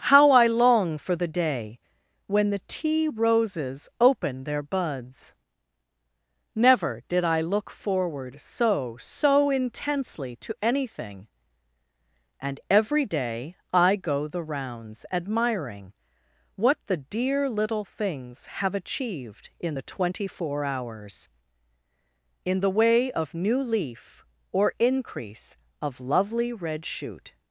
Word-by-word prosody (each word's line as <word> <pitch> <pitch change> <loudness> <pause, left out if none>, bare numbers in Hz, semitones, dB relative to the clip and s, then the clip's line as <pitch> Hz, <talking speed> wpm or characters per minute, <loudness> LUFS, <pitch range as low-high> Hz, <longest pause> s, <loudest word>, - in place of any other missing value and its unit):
How 285 +1 +9
I 245 -3 +9
long 230 -8 +4
for 180 +4 -2
the 175 0 -2
day 140 -9 -3 0.5
when 205 +1 +2
the 200 -1 -2
tea 315 0 +1
roses 220 - 0
open 150 - +3
their 150 0 -2
buds! 145 -6 -5 1.2
Never 210 - +4
did 180 0 +2
I 165 -1 +2
look 200 +5 -2
forward 150 -9 -3
so 145 - 0
so 285 - +3
intensely 255 - -2
to 220 - -6
anything; 220 - -2 1.1
and 140 0 -6
every 220 +9 +4
day 140 - -4 0.2
I 180 +3 +6
go 150 -5 -2
the 170 +3 -5
rounds, 125 -8 -7
admiring 180 - -2 0.6
what 250 +9 +3
the 185 -4 0
dear 260 - -1
little 215 -1 -1
things 140 - -6
have 195 -1 -3
achieved 175 - -5
in 165 -4 -3
the 135 - -5
twenty 185 +6 -2
four 145 -6 -4
hours 120 -7 -6 1.2
in 185 +1 +1
the 195 0 +2
way 230 +5 +4
of 160 - -3
new 200 +10 0
leaf 215 - -4 0.3
or 200 +2 +2
increase 235 - -2 0.2
of 135 -4 -5
lovely 210 - 0
red 160 -7 -6
shoot. - - -7
185 Hz, 120 wpm, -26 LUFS, 140-230 Hz, 1.2 s, How